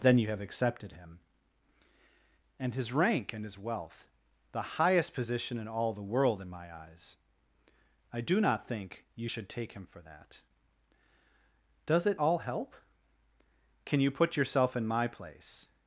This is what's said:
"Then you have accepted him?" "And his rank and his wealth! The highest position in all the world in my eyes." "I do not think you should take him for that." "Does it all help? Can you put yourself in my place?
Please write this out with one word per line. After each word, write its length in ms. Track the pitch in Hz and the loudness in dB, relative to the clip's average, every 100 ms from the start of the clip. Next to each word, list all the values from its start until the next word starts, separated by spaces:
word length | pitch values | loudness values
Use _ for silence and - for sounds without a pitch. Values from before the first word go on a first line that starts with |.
"Then 160 | 127 123 | 8 6
you 100 | 107 | 4
have 140 | 104 | -2
accepted 500 | 101 - 123 117 101 | -4 0 0 0 -14
him?" 280 | 90 85 85 _ _ _ _ _ _ _ _ _ _ _ _ _ _ | -14 -18 -20 _ _ _ _ _ _ _ _ _ _ _ _ _ _
"And 160 | 127 | -4
his 160 | 117 113 | -2 -2
rank 420 | 131 196 180 104 | 2 2 2 -2
and 100 | 107 | -8
his 140 | 107 98 | -10 -8
wealth! 500 | 107 110 80 - - _ _ _ _ | -6 -6 -6 -16 -20 _ _ _ _
The 100 | 117 | -8
highest 520 | - - 170 185 - | -6 2 4 4 2
position 440 | - 113 120 - 120 | -4 -2 -2 -4 -6
in 100 | 110 | -6
all 260 | 113 117 | -2 -2
the 80 | 104 | -2
world 400 | 101 120 135 98 | -2 2 2 2
in 80 | 90 | -6
my 240 | 90 87 | -10 -12
eyes." 440 | 82 80 85 - - _ _ _ _ _ _ _ _ _ | -14 -16 -14 -14 -14 _ _ _ _ _ _ _ _ _
"I 100 | 120 | -6
do 200 | 117 196 | 0 4
not 260 | 185 113 - | 4 2 -2
think 380 | 113 92 - _ | -6 -6 -12 _
you 140 | - 113 | -8 -6
should 220 | - 101 | -6 -6
take 240 | - 113 | -8 -8
him 120 | 104 | -10
for 160 | 92 92 | -16 -18
that." 400 | 80 78 - - _ _ _ _ _ _ _ _ _ _ _ _ _ _ | -18 -18 -18 -20 _ _ _ _ _ _ _ _ _ _ _ _ _ _
"Does 220 | - 170 190 | 2 2 4
it 140 | 190 | 2
all 220 | 151 170 | 2 2
help? 360 | - 139 277 - _ _ _ _ _ _ _ _ _ _ | 0 -4 -6 -12 _ _ _ _ _ _ _ _ _ _
Can 140 | - 147 | 0 2
you 120 | 135 | 2
put 260 | 135 165 - | 4 2 4
yourself 400 | 131 139 127 123 | 2 4 4 2
in 100 | 110 | 0
my 200 | 113 120 | 0 0
place? 600 | - 85 73 - - - _ | -4 -14 -12 -14 -14 -16 _